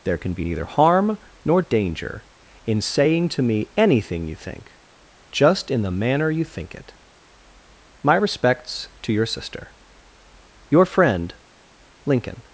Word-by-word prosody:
There -, -, -1 dB
can 90 Hz, -, -6 dB
be 85 Hz, 0 st, -6 dB
neither 85 Hz, -1 st, -5 dB
harm 185 Hz, -, +3 dB, 0.2 s
nor 175 Hz, +4 st, +3 dB
danger 110 Hz, -, -3 dB, 0.4 s
in 110 Hz, -2 st, -1 dB
saying 160 Hz, +8 st, +2 dB
to 140 Hz, -, -2 dB
me 110 Hz, -3 st, -1 dB
anything 105 Hz, -, +2 dB
you 80 Hz, -, -10 dB
think, -, -, -15 dB, 0.6 s
just 155 Hz, +6 st, +3 dB
in 125 Hz, -5 st, 0 dB
the 95 Hz, -, -4 dB
manner 130 Hz, +12 st, 0 dB
you 160 Hz, +1 st, -1 dB
think 160 Hz, -, -13 dB
it." -, -, -18 dB, 1.1 s
My 150 Hz, +3 st, +5 dB
respects 125 Hz, -10 st, -1 dB
to 115 Hz, -, -2 dB
your 110 Hz, +1 st, +1 dB
sister." 115 Hz, -, -8 dB, 1.0 s
Your 170 Hz, +6 st, +7 dB
friend," 130 Hz, -, +1 dB, 0.7 s
Lincoln." 125 Hz, -3 st, -2 dB
130 Hz, 140 wpm, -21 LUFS, 105-165 Hz, 1.1 s, Your